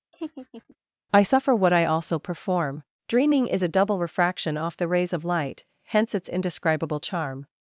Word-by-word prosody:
I 200 Hz, 0 st, +8 dB
suffer 265 Hz, +4 st, +3 dB
what 185 Hz, -4 st, +3 dB
I 170 Hz, -1 st, +5 dB
also 160 Hz, 0 st, -1 dB
perform. 165 Hz, -4 st, -4 dB, 0.2 s
Dreaming 260 Hz, +1 st, +3 dB
is 190 Hz, -1 st, -1 dB
a 180 Hz, -, +2 dB
double 195 Hz, +2 st, +1 dB
refraction 175 Hz, -2 st, -1 dB
off 165 Hz, +1 st, -5 dB
the 175 Hz, -, -2 dB
rays 180 Hz, 0 st, 0 dB
of 170 Hz, -2 st, -3 dB
light; 170 Hz, -6 st, -3 dB, 0.2 s
hence 215 Hz, 0 st, 0 dB
its 185 Hz, -, -5 dB
indescribable 165 Hz, -4 st, -1 dB
charm. 145 Hz, -4 st, -5 dB
175 Hz, 155 wpm, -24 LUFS, 160-195 Hz, 0.2 s, I